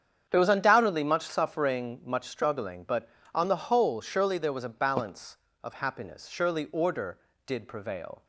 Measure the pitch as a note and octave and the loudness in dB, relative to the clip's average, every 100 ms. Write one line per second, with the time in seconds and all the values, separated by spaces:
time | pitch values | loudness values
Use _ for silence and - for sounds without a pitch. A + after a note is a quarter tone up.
0 | _ _ _ F3+ F3+ G3 G#3 A3+ A3+ D#3+ | _ _ _ 4 6 6 8 8 6 2
1 | D3 D#3 - - D#3 - C#3 B2+ B2 A#2+ | 2 0 0 -2 -2 0 0 0 -6 -10
2 | A#2+ B2+ - - D3+ C#3 G2 F2+ F2+ A#2 | -4 -4 -4 -2 0 0 -6 -10 -4 -4
3 | - _ - - F3+ F3 - A#3+ G3 A2 | -4 _ -6 -2 0 -2 2 2 4 0
4 | - F#3+ G3 F3+ D#3 C3 A#2+ A2+ C#3 C3+ | -4 0 0 0 -2 -4 -8 -2 2 2
5 | G#2+ - - - _ _ A#2 - C3+ - | -2 -10 -18 -20 _ _ -14 -6 -6 -6
6 | G2 - - - F3 D#3+ D3 E3 F3 C#3 | -14 -14 -16 -2 -2 -2 -4 -2 0 -2
7 | F#2+ - _ _ - B2 G#2 A2 G#2 F#2+ | -8 -10 _ _ -8 -6 -6 -10 -8 -8
8 | - - | -10 -14